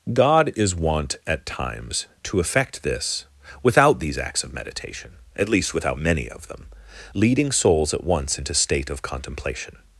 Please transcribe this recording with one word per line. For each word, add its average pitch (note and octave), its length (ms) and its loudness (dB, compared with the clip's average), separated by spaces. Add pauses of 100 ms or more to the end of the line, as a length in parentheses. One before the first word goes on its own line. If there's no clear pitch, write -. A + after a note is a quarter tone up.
(100)
God C#3 440 6
is G2+ 200 2
wont D#2 420 -2 (100)
at D#2 180 -4
times A1+ 600 -6 (160)
to - 160 0
effect - 420 0
this - 460 -4 (340)
without C#3 380 6
these C#2+ 180 -4
acts B1+ 260 -4
of B1+ 80 -12
meditation, - 600 -12 (240)
at G#2 140 0
least F#2+ 240 2
without D2 260 -2
many D2+ 300 0
of - 180 -14
them, - 220 -14 (460)
leading B2+ 360 4
souls D#2+ 440 4
at - 100 -4
once D2 340 0
into D2 160 -6
state C#2+ 360 0
of C#2+ 120 -8
contemplation. - 760 -8 (220)